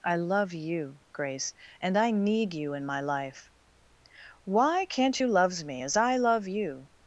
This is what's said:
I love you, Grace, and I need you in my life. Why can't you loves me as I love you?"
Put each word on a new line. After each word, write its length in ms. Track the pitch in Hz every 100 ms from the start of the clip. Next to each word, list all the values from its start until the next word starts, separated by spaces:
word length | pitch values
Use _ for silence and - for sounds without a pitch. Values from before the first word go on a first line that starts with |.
I 120 | 175
love 380 | 170 175 196 196
you, 440 | 170 156 170 139 143 _
Grace, 400 | - 139 135 - - - -
and 160 | 180 196
I 140 | 233
need 420 | 214 202 220 214
you 200 | 160 147
in 120 | 143
my 160 | 139 139
life. 500 | 143 139 135 131 - _ _ _ _ _ _ - - -
Why 400 | - 202 285 359
can't 360 | 381 - 262 254
you 80 | 254
loves 360 | 190 185 180
me 200 | 147 127
as 140 | 127 202
I 200 | 240 254
love 300 | 240 226 190
you?" 400 | 202 185 131 135 _